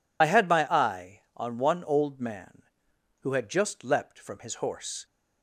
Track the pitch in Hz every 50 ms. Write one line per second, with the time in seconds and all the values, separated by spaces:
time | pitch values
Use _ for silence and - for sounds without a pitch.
0 | _ _ _ _ 160 151 185 233 208 170 170 160 151 - 170 151 131 110 95 90
1 | 90 92 101 _ _ _ _ - 113 120 120 117 131 147 165 175 - - 143 147
2 | 147 147 139 131 123 113 107 95 87 - _ - _ _ _ _ _ _ _ _
3 | _ _ _ _ _ 139 131 131 117 98 - 175 208 208 - _ - 120 143 120
4 | - _ _ - - - 104 - - 117 - - - 120 85 - - - - -
5 | - _ _ _ _ _ _ _